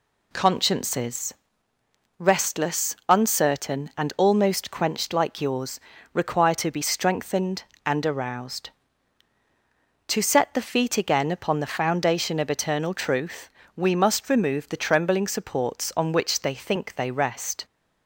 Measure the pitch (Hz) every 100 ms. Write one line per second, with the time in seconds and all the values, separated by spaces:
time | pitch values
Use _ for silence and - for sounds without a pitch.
0 | _ _ _ - 190 180 - 180 - 135
1 | 120 - - - _ _ _ _ _ _
2 | _ _ 180 190 - - 156 - - -
3 | - 190 220 - 151 143 - 139 147 -
4 | 147 - 190 208 196 185 - - 165 -
5 | - 170 165 - 143 131 131 - - -
6 | - 170 170 180 165 165 165 151 - -
7 | 185 185 - 190 185 190 - _ - 147
8 | 156 139 123 123 127 - - _ _ _
9 | _ _ _ _ _ _ _ _ _ _
10 | - 214 - 285 - 262 - 240 247 -
11 | 185 143 143 175 - 151 143 - 160 175
12 | 170 170 - 160 147 147 - 151 160 -
13 | - 131 165 - - _ - - 185 180
14 | 202 - - 262 160 139 - 160 - 156
15 | 170 190 196 - - 135 120 - - -
16 | 160 165 - - 139 135 - 202 - -
17 | 127 127 135 - - - - _ _ _